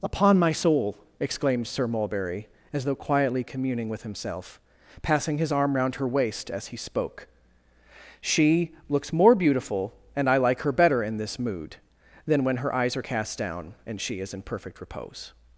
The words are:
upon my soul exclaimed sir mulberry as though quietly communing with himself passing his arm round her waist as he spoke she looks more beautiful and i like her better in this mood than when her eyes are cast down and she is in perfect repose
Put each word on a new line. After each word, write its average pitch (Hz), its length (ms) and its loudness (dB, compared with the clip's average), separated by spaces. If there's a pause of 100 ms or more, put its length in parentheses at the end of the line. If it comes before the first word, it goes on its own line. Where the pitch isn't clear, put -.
upon 196 360 6
my 175 120 4
soul 143 480 2 (200)
exclaimed 131 480 0
sir 127 200 -2
mulberry 101 600 -2 (260)
as 139 120 -4
though 139 100 0
quietly 135 480 0
communing 127 440 -4
with 110 140 -6
himself 98 580 -8 (440)
passing 151 340 0
his 151 140 -2
arm 143 240 2
round 131 200 0
her 135 120 -2
waist 123 420 -2
as 98 180 -6
he 117 100 -12
spoke - 500 -6 (920)
she 165 560 2 (140)
looks 143 240 -2
more 196 220 8
beautiful 127 580 2 (220)
and 139 120 0
i 131 100 4
like 127 240 2
her 147 100 0
better 135 320 4
in 110 140 -4
this 107 200 -6
mood 95 380 -6 (500)
than 143 180 2
when 131 140 0
her 131 160 -2
eyes 123 240 0
are 127 60 -6
cast 113 380 -4
down 90 360 -6 (100)
and 104 160 -8
she 95 200 -6
is 95 120 -6
in 98 100 -8
perfect - 360 -10
repose - 540 -12 (240)